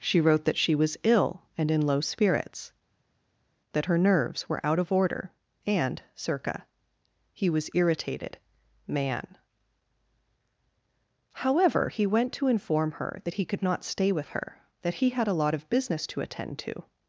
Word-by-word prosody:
She 175 - +4
wrote 155 -1 +4
that - - +1
she 160 - +4
was 155 0 +2
ill 215 -6 +3
and 155 -1 0
in 155 -1 +3
low 140 -1 +2
spirits, 190 +6 0 1.0
that 150 +1 0
her 175 -2 +3
nerves 180 -9 +2
were - - -1
out 155 +3 +3
of 180 +1 -2
order, 185 -1 +1 0.3
and 180 -12 0
circa. - - -4 0.7
He 185 - 0
was 155 -1 -1
irritated; 170 -2 0 0.5
man 140 +6 -3 2.0
however, 325 +7 +3
he 210 -2 0
went 230 +5 +2
to 275 - -1
inform 155 -10 +1
her - - -7
that 170 - -5
he 195 -3 -1
could 200 +3 -4
not 185 -1 0
stay 195 0 +1
with 150 -5 -3
her, - - -7 0.2
that 175 0 -2
he 255 -1 +3
had 240 -3 -1
a 195 - +2
lot 150 -2 +1
of 155 0 -5
business 235 -11 0
to - - -5
attend - - -7
to. - - -8
175 Hz, 160 wpm, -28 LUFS, 155-205 Hz, 2.0 s, She